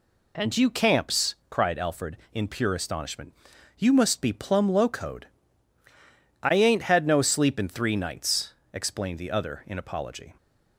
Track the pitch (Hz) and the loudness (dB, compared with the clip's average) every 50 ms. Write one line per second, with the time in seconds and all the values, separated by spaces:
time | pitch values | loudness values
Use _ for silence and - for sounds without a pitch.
0 | _ _ _ _ _ _ _ - 208 220 208 233 254 247 - - - 226 170 117 | _ _ _ _ _ _ _ -6 -4 -2 2 2 2 2 2 2 2 4 4 2
1 | - - - - - - - _ _ _ - - 107 87 85 73 87 87 82 - | 0 0 -2 -2 -2 -2 -6 _ _ _ 0 0 0 0 0 -2 -4 -6 -4 -6
2 | 92 80 80 - - _ _ 113 107 101 - - 127 101 92 85 - - 95 80 | -8 -8 -10 -12 -20 _ _ -6 -6 -4 -4 -2 0 0 0 -2 -4 -6 -6 -6
3 | 73 67 - - - - _ _ _ - - - - - _ _ - 240 269 262 | -6 -8 -10 -12 -14 -18 _ _ _ -20 -20 -20 -20 -20 _ _ 2 4 4 4
4 | 226 - - - - 120 101 - - - 196 202 208 196 180 196 233 240 - - | 4 2 0 -2 -2 -4 -2 -4 -2 0 2 2 2 2 4 2 2 2 0 -6
5 | - 73 65 60 - _ _ _ _ _ _ _ _ _ _ _ _ _ _ - | -8 -10 -10 -12 -16 _ _ _ _ _ _ _ _ _ _ _ _ _ _ -20
6 | - - _ _ _ _ _ _ - 139 170 196 220 233 233 185 - - 180 175 | -20 -20 _ _ _ _ _ _ 0 2 4 4 6 4 4 2 4 4 4 4
7 | 156 151 156 143 135 - - 147 147 139 139 - 101 90 - 113 117 110 110 101 | 6 4 4 4 4 2 2 4 2 2 2 0 -6 -6 -4 -2 0 0 0 0
8 | 90 82 71 - - - - - - - _ _ _ _ - 98 - - - - | -2 -4 -8 -6 -4 -2 -2 -2 -4 -8 _ _ _ _ -10 -8 -8 -6 -6 -4
9 | 98 92 87 80 90 87 82 107 87 80 73 - - - 101 90 - - - 82 | -6 -4 -6 -6 -6 -4 -4 -4 -4 -4 -10 -12 -12 -10 -10 -10 -8 -8 -8 -8
10 | 69 60 62 - - - - _ _ _ _ _ _ _ _ | -8 -8 -12 -16 -18 -18 -20 _ _ _ _ _ _ _ _